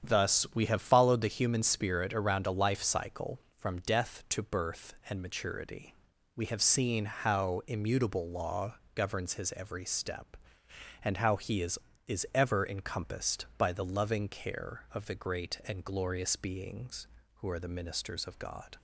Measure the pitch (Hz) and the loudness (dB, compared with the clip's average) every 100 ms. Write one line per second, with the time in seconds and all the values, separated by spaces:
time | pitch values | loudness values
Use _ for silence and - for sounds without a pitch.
0 | - 107 98 - - 117 104 107 - 127 | 4 6 6 4 2 0 2 2 8 8
1 | 127 123 110 - 120 117 104 - 98 87 | 10 6 2 2 2 4 2 0 0 2
2 | 92 113 101 98 95 95 98 101 - - | 0 0 2 2 2 4 4 2 0 -2
3 | 95 - - - - _ 104 90 - 110 | -2 -6 -6 -6 -14 _ -4 -2 2 2
4 | 117 - - - 104 98 82 - - - | 2 -8 -4 -4 0 -2 -2 -6 -14 -18
5 | - 98 90 - - - - - - - | -6 -4 -4 -4 -4 -6 -8 -10 -12 -20
6 | _ _ _ - 110 110 - - 123 113 | _ _ _ -4 -2 2 4 4 4 2
7 | 104 - 113 101 95 90 - 113 104 127 | -2 -2 2 2 2 -2 -2 -2 2 2
8 | 117 92 85 87 82 90 98 - - - | 2 0 -2 -4 -2 -2 -4 -8 -8 -2
9 | 98 98 92 - 90 - 92 90 92 - | 0 0 -4 -4 -6 -6 -8 -8 -4 -4
10 | - - - - - - _ - - - | -4 -8 -12 -18 -20 -20 _ -18 -18 -4
11 | 107 95 113 101 - 104 87 - - - | -2 2 4 2 0 0 0 -4 -10 -20
12 | - 101 - 131 135 101 98 98 - 101 | -6 -4 0 2 4 2 0 -4 -4 -6
13 | 80 92 - - - - 92 90 92 98 | -4 -4 -4 -4 -10 0 0 0 -2 0
14 | 107 110 101 - - - - - - 107 | 2 0 -2 -6 -6 -6 -8 -10 -8 -8
15 | 104 95 95 90 87 - - 95 92 98 | -6 -6 -2 -4 -4 -8 -6 -6 -4 -2
16 | 92 90 92 - 95 92 92 98 123 - | 0 0 -2 -2 -4 -6 -6 -8 -10 -12
17 | - - _ _ 101 87 87 90 85 80 | -14 -20 _ _ -4 -4 -4 -4 -4 -6
18 | - 90 - - - - - - | -6 -6 -8 -8 -10 -10 -14 -18